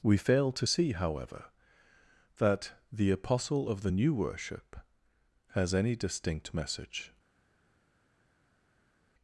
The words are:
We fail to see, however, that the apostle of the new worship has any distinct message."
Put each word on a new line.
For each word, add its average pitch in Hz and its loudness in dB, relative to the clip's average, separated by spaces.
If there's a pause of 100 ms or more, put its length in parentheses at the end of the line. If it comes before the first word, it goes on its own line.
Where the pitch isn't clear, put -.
We 101 6
fail 131 4
to - -2
see, 151 0
however, 80 -4 (920)
that 101 2 (180)
the 104 2
apostle 127 0
of 98 -4
the 98 0
new 107 4
worship - -6 (720)
has 92 0
any 107 2
distinct 90 -4
message." - -8 (2000)